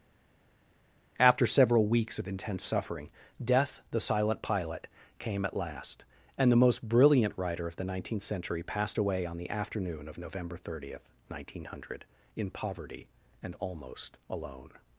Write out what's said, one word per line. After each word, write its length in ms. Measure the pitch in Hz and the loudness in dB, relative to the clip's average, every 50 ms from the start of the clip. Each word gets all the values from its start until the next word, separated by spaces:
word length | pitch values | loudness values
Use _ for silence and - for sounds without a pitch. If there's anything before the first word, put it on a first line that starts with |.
| _ _ _ _ _ _ _ _ _ _ _ _ _ _ _ _ _ _ _ _ _ _ _ - | _ _ _ _ _ _ _ _ _ _ _ _ _ _ _ _ _ _ _ _ _ _ _ 6
After 280 | 127 127 123 - 123 | 6 6 6 6 4
several 400 | 113 - 139 127 113 120 113 107 | 4 6 6 6 6 6 2 4
weeks 320 | 104 117 120 110 - - - | 4 2 0 0 0 -4 -4
of 100 | 98 98 | -4 -4
intense 340 | 95 95 - - 98 92 | -6 -6 -4 -6 -2 -2
suffering 480 | - - 113 104 - - 87 78 73 71 _ - - - _ - | 0 0 0 0 -2 -4 -10 -10 -10 -14 _ -20 -20 -20 _ -8
'Death 380 | 127 113 123 131 139 - - - _ - | 0 2 2 2 2 0 -6 -18 _ -4
the 120 | - 117 | 0 0
silent 400 | - - 110 107 107 107 110 - | 2 4 4 2 2 2 0 -2
pilot' 440 | - - 110 95 85 80 82 - - - _ - - _ _ _ | -2 0 0 0 0 -4 -6 -8 -10 -16 _ -20 -20 _ _ _
came 280 | - 117 101 101 98 | -6 -4 -2 0 -2
at 100 | - - | -2 -2
last, 480 | 98 87 82 76 69 - - - - - _ _ - _ _ - | -4 -4 -4 -8 -8 -8 -10 -10 -10 -14 _ _ -20 _ _ -2
and 160 | - 135 123 | 2 4 6
the 80 | 120 120 | 6 8
most 260 | 127 127 120 - - | 6 6 4 2 -2
brilliant 460 | 107 117 120 135 147 147 131 110 104 - - | 2 6 8 8 8 8 6 4 2 0 -2
writer 280 | 92 87 85 - 85 | -2 -2 -2 -2 -4
of 100 | 85 85 | -6 -4
the 100 | - 92 | -4 -4
nineteenth 360 | 92 95 92 90 - 117 101 | -4 -4 -4 -4 -4 -4 -2
century 400 | - - 104 92 - - 90 85 | 0 0 -2 -2 -4 -4 -4 -4
passed 360 | 82 - - 104 104 104 - | -4 -4 -2 -2 -2 0 0
away 280 | - 104 98 95 92 90 | 0 0 0 0 0 -2
on 120 | 85 85 | -4 -6
the 120 | 85 87 - | -8 -6 -6
afternoon 600 | - 107 101 - - 110 95 90 82 76 73 78 | -4 -4 -4 -4 -4 -4 -4 -4 -4 -6 -8 -10
of 100 | 82 87 | -10 -10
November 380 | 85 82 82 95 87 85 87 | -10 -8 -6 -8 -6 -6 -8
thirtieth, 520 | 82 _ 87 82 78 71 69 65 - _ _ _ _ _ _ | -8 _ -8 -8 -8 -8 -10 -12 -12 _ _ _ _ _ _
nineteen 360 | 76 71 69 - - 85 80 | -12 -12 -12 -10 -12 -12 -10
hundred, 380 | - - 71 - - - - - _ _ _ _ _ _ | -10 -12 -12 -10 -10 -12 -12 -12 _ _ _ _ _ _
in 160 | - 107 92 | -6 -6 -6
poverty 560 | - - - 104 92 - 78 69 67 64 - _ _ _ _ _ _ _ | -6 -6 -6 -6 -6 -8 -10 -12 -12 -14 -14 _ _ _ _ _ _ _
and 140 | - 95 87 - | -10 -10 -8 -6
almost 580 | - 92 90 80 69 65 64 - - - - _ _ _ | -8 -8 -8 -10 -10 -12 -12 -12 -12 -14 -14 _ _ _
alone. 440 | 92 85 78 71 67 65 69 71 - - _ _ _ | -8 -6 -6 -10 -12 -14 -16 -18 -20 -20 _ _ _